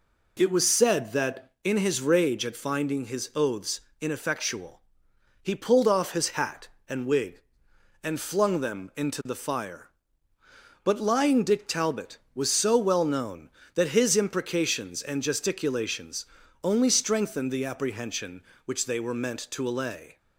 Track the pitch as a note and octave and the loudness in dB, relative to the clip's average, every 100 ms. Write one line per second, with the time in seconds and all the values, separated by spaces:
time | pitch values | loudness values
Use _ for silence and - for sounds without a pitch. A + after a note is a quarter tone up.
0 | _ _ _ - F#3 F3+ - - A#3 F3 | _ _ _ 0 2 4 2 4 4 4
1 | A2 C3+ C3 - - _ F#3 G#3+ G3 C3 | 0 0 0 -4 -18 _ 0 2 2 0
2 | C3+ F3 E3 A#2 A#2 A#2 C#3 C#3+ C#3+ C#3 | 4 4 4 0 -4 -6 -4 -2 0 -2
3 | A#2 B2+ - D3+ D3 A2 - - _ _ | -4 -6 -6 0 0 0 -6 -8 _ _
4 | D#3 C#3+ E3 D3+ - A2 E2+ - _ _ | -6 -4 -4 -2 -4 -6 -10 -18 _ _
5 | _ _ _ _ - G3 - B3+ A3 F#3+ | _ _ _ _ -6 -4 4 6 6 4
6 | F3 E3+ - - B2+ - - _ - C3 | 2 -2 -2 -2 -4 -4 -20 _ -8 -6
7 | B2 C#3+ G2 F2 _ _ _ _ _ _ | 2 0 0 -10 _ _ _ _ _ _
8 | D#3 D#3 - F3+ G#3 F3 B2+ G#2 F#2+ - | -6 -6 -4 2 2 2 -2 -6 -10 -4
9 | D3 - B2+ A#2+ - C3 G2+ E2+ - _ | -4 -4 -8 -6 -4 -4 -6 -12 -20 _
10 | _ _ _ _ _ - - _ - G#3+ | _ _ _ _ _ -20 -20 _ -2 0
11 | G#3+ A#3+ C#4+ B3+ F#3 G3+ - E3 D#3+ B2 | 2 4 4 4 4 0 0 -2 0 -2
12 | F#2 - _ B2 C3+ - G#3 A#3 F#3+ F3+ | -10 -18 _ -4 0 2 4 4 4 2
13 | D#3+ C#3 A#2 F2 D#2 _ - - E3+ F3+ | 2 0 -4 -10 -18 _ -6 -2 2 4
14 | A#3+ G#3 G3+ F3+ - E3+ D#3+ - F#2+ F2 | 4 4 2 -2 -2 -2 0 -2 -4 -10
15 | - C#3+ C3+ C#3 G3 F#3 D3+ B2+ G#2+ - | -6 -4 -2 -2 -2 -2 -2 -2 -4 -6
16 | E2 - - - - _ F3 A3 B3+ - | -8 -12 -12 -20 -20 _ 0 2 4 2
17 | - A3 G3+ C#3+ C3 C3 C3 B2+ C#3 A2 | 2 0 0 -2 -2 -2 -4 -4 -4 -4
18 | A#2+ - F#2+ F2+ _ - - B2 - A#2 | -8 -8 -10 -14 _ -16 -8 -4 -2 -2
19 | A#2 A#2+ B2+ A#2 - - B2 B2 C3 F2+ | -2 -4 -4 -6 -10 -4 -4 -2 -6 -8
20 | D#2 - _ | -16 -20 _